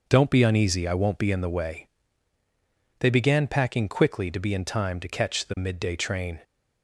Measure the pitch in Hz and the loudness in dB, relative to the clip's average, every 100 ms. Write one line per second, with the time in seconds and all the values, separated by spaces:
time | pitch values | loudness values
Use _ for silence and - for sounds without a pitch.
0 | _ 127 139 131 117 110 104 90 85 92 | _ 4 6 4 6 4 2 0 -2 0
1 | 101 95 101 95 90 87 80 82 _ _ | 0 0 -2 0 -2 -4 -4 -8 _ _
2 | _ _ _ _ _ _ _ _ _ _ | _ _ _ _ _ _ _ _ _ _
3 | 127 123 117 147 147 143 127 123 104 - | 2 4 4 2 0 0 0 -2 -4 2
4 | 156 - 92 92 104 98 92 113 98 90 | 2 2 -6 -4 -4 -4 -4 -4 -4 -6
5 | 90 - 107 - - 95 92 90 92 85 | -8 -2 -2 -2 -6 -6 -6 -4 -6 -4
6 | - 92 90 82 _ _ _ _ | -6 -4 -6 -10 _ _ _ _